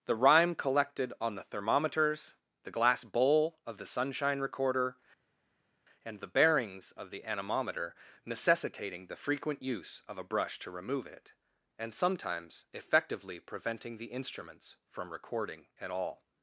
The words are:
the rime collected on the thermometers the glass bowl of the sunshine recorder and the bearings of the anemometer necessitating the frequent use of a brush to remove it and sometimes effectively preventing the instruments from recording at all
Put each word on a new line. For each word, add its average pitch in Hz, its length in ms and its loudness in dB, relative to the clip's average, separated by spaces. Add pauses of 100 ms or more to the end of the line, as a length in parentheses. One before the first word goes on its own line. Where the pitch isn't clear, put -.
the 120 100 2
rime 156 400 8
collected 135 640 2
on 117 140 0
the 95 80 -8
thermometers 151 880 0 (300)
the - 80 -10
glass 120 320 4
bowl 143 640 2
of 110 100 -8
the 98 80 -10
sunshine 139 540 -2
recorder 131 580 0 (1080)
and 107 160 -8
the 95 140 -12
bearings 127 560 2
of 95 220 -12
the 98 120 -10
anemometer 104 720 -4 (320)
necessitating 113 800 0
the 87 100 -10
frequent 143 460 -4
use 120 460 -6
of 98 100 -10
a 92 60 -8
brush 95 360 -2
to 92 120 -10
remove 104 340 -6
it - 280 -18 (440)
and 113 160 -8
sometimes 87 800 -4
effectively 104 640 0
preventing 113 600 -6
the 107 140 -10
instruments 95 680 -10 (100)
from 90 240 -8
recording 82 560 -6 (120)
at 92 120 -6
all 92 320 -4 (180)